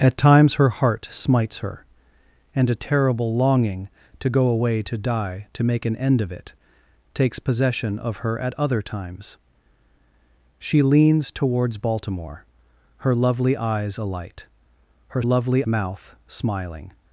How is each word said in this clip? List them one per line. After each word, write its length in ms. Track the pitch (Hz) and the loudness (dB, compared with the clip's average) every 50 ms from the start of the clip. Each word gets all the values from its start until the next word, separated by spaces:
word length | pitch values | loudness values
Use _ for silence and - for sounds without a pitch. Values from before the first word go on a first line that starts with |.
At 160 | 135 131 - | 4 2 2
times 380 | - - 147 143 147 151 143 - | 6 8 8 10 10 8 6 6
her 140 | - 139 127 | 4 2 2
heart 380 | 110 - 135 120 107 - - - | 2 2 0 0 0 -2 -8 -14
smites 480 | - - - - 127 120 110 110 - - | -12 -6 0 2 2 2 2 -2 -6 -8
her, 260 | - 95 92 - _ _ _ _ _ _ _ _ _ _ _ _ _ _ _ | -8 -10 -10 -12 _ _ _ _ _ _ _ _ _ _ _ _ _ _ _
and 160 | 135 127 120 | 0 0 0
a 40 | 117 | 0
terrible 640 | - - - 147 143 135 131 123 113 120 113 113 | -4 -2 -2 0 2 2 2 0 0 -2 -2 0
longing 500 | 120 127 135 135 127 120 104 92 92 98 - _ _ _ _ - - | 2 2 2 4 2 2 0 -2 -6 -10 -12 _ _ _ _ -18 -4
to 120 | - 135 | -4 0
go 160 | 120 135 127 | 2 2 2
away 340 | 123 117 113 120 120 113 110 | 2 2 0 0 0 -2 -2
to 160 | 104 - 123 | -4 -6 -8
die 480 | 107 101 123 117 113 104 92 92 95 104 _ | -6 -4 -4 -4 -4 -4 -6 -8 -10 -14 _
to 100 | _ - | _ -2
make 220 | 120 120 120 120 - | 0 0 0 0 -2
an 100 | 117 113 | -4 -4
end 260 | - 131 135 135 117 | -2 0 2 2 2
of 100 | 107 87 | 0 -4
it 220 | 90 - - - - _ _ _ _ _ _ _ _ _ _ _ | -8 -14 -16 -20 -20 _ _ _ _ _ _ _ _ _ _ _
takes 260 | _ - 135 123 - - | _ 0 0 0 0 -4
possession 600 | _ - 120 113 135 127 117 - - 107 101 113 | _ -2 0 0 0 0 0 -2 -4 -4 -4 -4
of 200 | 113 120 104 - | -4 -6 -6 -4
her 200 | - 113 113 - | -4 -4 -4 -2
at 160 | 127 127 - - | -4 -6 -4 -2
other 220 | 147 139 127 110 | -2 0 0 -2
times. 560 | 104 - - 101 92 87 90 98 107 - - _ _ _ _ _ _ _ _ _ _ _ _ _ _ _ _ _ _ _ _ _ _ _ _ _ | -2 -4 -8 -8 -8 -10 -12 -14 -14 -18 -18 _ _ _ _ _ _ _ _ _ _ _ _ _ _ _ _ _ _ _ _ _ _ _ _ _
She 240 | - - - 151 | -6 0 2 2
leans 480 | 139 135 143 151 151 156 156 156 143 - | 4 6 6 6 6 6 4 2 0 -4
towards 460 | _ - 147 131 123 123 123 120 110 | _ -4 -2 0 0 0 -2 -2 -4
Baltimore, 720 | 104 - 117 110 107 - 107 98 87 82 73 76 - _ _ _ _ _ _ _ _ _ _ _ _ | -4 -4 -4 -4 -4 -4 -6 -8 -6 -8 -12 -14 -18 _ _ _ _ _ _ _ _ _ _ _ _
her 140 | - 135 123 | -2 0 0
lovely 440 | 120 123 123 123 123 127 131 135 - | 2 0 0 0 0 0 0 0 0
eyes 400 | 113 113 110 107 104 104 98 - | -2 -4 -2 -2 -4 -6 -6 -6
alight, 480 | 107 98 92 90 87 90 - - - _ _ _ _ _ _ _ _ _ _ _ _ _ | -6 -6 -6 -8 -10 -12 -16 -20 -20 _ _ _ _ _ _ _ _ _ _ _ _ _
her 140 | - 131 | -4 -2
lovely 440 | 117 120 127 127 120 127 127 131 127 | 0 2 2 2 2 2 0 0 0
mouth 480 | 110 113 110 98 92 95 - - - - _ _ _ | 0 -2 -2 -2 -4 -8 -12 -16 -20 -20 _ _ _
smiling. 640 | - - - 113 104 95 92 87 80 78 85 87 - _ _ _ | -8 -4 -4 -2 -2 -4 -6 -8 -10 -12 -14 -18 -20 _ _ _